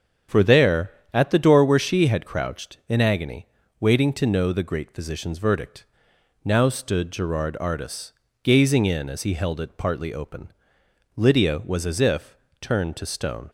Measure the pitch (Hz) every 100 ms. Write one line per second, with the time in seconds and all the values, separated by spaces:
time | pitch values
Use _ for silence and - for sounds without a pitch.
0 | _ _ _ 110 98 139 123 82 95 _
1 | _ 117 139 175 156 147 139 139 - 185
2 | 156 101 - 82 64 - - - _ 117
3 | 113 98 76 60 - _ _ _ 110 123
4 | 139 135 127 98 90 92 85 82 73 -
5 | 80 78 87 82 107 101 62 - _ _
6 | _ _ _ _ 104 110 131 127 - 92
7 | 87 - 87 80 78 78 87 80 64 -
8 | - _ _ _ - 131 135 139 98 82
9 | 69 69 104 82 92 80 80 - 92 76
10 | 82 73 73 65 - _ _ _ _ _
11 | _ - 117 139 90 76 107 90 85 82
12 | 127 76 - _ _ _ - 110 85 -
13 | - - 82 57 73